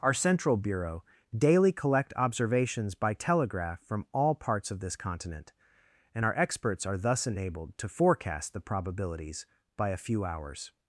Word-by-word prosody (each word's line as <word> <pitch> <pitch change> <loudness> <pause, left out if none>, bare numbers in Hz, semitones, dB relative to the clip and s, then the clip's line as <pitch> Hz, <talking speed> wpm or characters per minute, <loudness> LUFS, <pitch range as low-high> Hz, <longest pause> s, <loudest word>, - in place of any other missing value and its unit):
Our 135 +1 +4
Central 180 -6 +4
Bureau 90 -4 -4 0.3
daily 180 +9 +7
collect 140 -5 +1
observations 120 -4 +1
by 110 +4 0
telegraph 100 - 0
from 105 -2 -6
all 145 +3 +4
parts 115 -7 -3
of 95 - -7
this 95 -1 -5
continent, 85 -3 -9 0.6
and 115 0 0
our 110 - +2
experts 115 - 0
are 95 +1 -2
thus 120 +6 +1
enabled 95 -6 -6
to 110 - -6
forecast 150 - +2
the - - -8
probabilities 85 -4 -6 0.3
by 105 -2 0
a 95 - -3
few 110 -1 -2
hours. 80 -5 -8
105 Hz, 155 wpm, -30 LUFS, 90-125 Hz, 0.6 s, daily